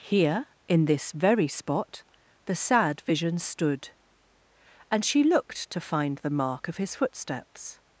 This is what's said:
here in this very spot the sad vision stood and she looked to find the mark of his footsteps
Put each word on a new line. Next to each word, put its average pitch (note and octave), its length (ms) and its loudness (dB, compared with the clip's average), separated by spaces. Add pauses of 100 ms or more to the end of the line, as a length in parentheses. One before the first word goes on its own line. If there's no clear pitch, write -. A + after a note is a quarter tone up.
here F#3+ 460 2 (200)
in E3 180 6
this D3 260 0
very F#3 360 2
spot - 560 -6 (420)
the F#3 100 -2
sad F3+ 460 2
vision E3 360 -2
stood D3 520 -4 (1000)
and G#3+ 160 0
she C#4+ 180 4
looked - 460 0
to - 100 -6
find D3 380 -2
the D3 120 -6
mark C3+ 380 -2
of E3+ 100 -8
his G3 180 -6
footsteps - 840 -8 (200)